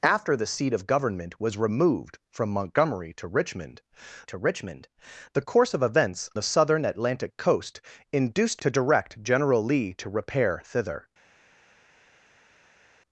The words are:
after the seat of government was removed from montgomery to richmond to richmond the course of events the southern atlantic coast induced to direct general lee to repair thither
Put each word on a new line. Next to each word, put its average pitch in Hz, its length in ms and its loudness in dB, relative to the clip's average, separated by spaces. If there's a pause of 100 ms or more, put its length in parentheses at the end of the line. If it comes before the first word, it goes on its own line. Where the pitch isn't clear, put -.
after 170 320 2
the 110 120 -2
seat 135 260 -2
of 98 140 -4
government 104 520 -2
was 107 200 -2
removed 113 580 0 (140)
from 110 180 -2
montgomery 98 680 0
to - 100 -12
richmond 87 560 -4 (440)
to - 100 -12
richmond 92 520 -6 (440)
the 135 80 0
course - 320 4
of 139 100 2
events 117 520 2
the 104 100 -4
southern 156 380 4
atlantic 120 520 -2
coast - 440 0 (320)
induced 139 500 0
to 147 100 2
direct 123 520 0
general 123 400 4
lee 117 360 0
to - 100 -12
repair 104 560 -2
thither 92 440 -6 (2000)